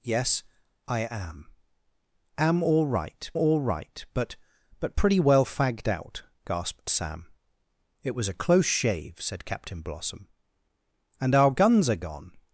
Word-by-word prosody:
"Yes, 120 Hz, 0 st, +1 dB, 0.4 s
I 115 Hz, -2 st, -2 dB
am 85 Hz, -9 st, -10 dB, 0.9 s
am 165 Hz, +3 st, +3 dB
all 160 Hz, -1 st, +3 dB
right 125 Hz, -, -4 dB
all 155 Hz, -1 st, +3 dB
right, 95 Hz, -, -5 dB
but -, -, -3 dB, 0.5 s
but -, -, -5 dB
pretty 200 Hz, -2 st, +4 dB
well 140 Hz, -4 st, +6 dB
fagged 125 Hz, -5 st, -2 dB
out," -, -, -4 dB, 0.2 s
gasped 85 Hz, 0 st, -5 dB
Sam. 80 Hz, +2 st, -2 dB, 0.7 s
"It -, -, -3 dB
was 120 Hz, -5 st, -2 dB
a 95 Hz, -, -7 dB
close 180 Hz, 0 st, +5 dB
shave," 105 Hz, -, 0 dB
said -, -, -5 dB
Captain 85 Hz, -, -8 dB
Blossom. 80 Hz, -, -8 dB, 0.9 s
"And 130 Hz, 0 st, +1 dB
our 140 Hz, 0 st, +7 dB
guns 200 Hz, -, +5 dB
are 115 Hz, -, +3 dB
gone." 80 Hz, -7 st, -12 dB
130 Hz, 140 wpm, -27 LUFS, 95-155 Hz, 0.9 s, our